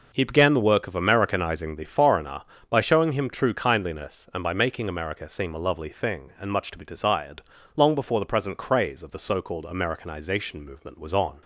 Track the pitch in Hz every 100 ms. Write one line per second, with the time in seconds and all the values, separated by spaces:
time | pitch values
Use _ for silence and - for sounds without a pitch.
0 | _ - 127 147 143 143 107 104 - 90
1 | 92 113 101 92 85 80 78 78 76 -
2 | 147 95 71 71 - - _ 113 - 160
3 | 160 139 131 - 127 104 120 113 90 76
4 | 71 - - 92 85 92 127 - 107 87
5 | 80 78 78 - 92 80 90 85 78 -
6 | 120 82 69 - 98 101 - 82 80 82
7 | 107 92 71 76 - - - - 151 147
8 | - 113 98 110 92 92 - 131 85 67
9 | 80 - - 95 - 85 80 92 87 80
10 | 87 78 78 101 - 78 71 67 - -
11 | 78 95 82 71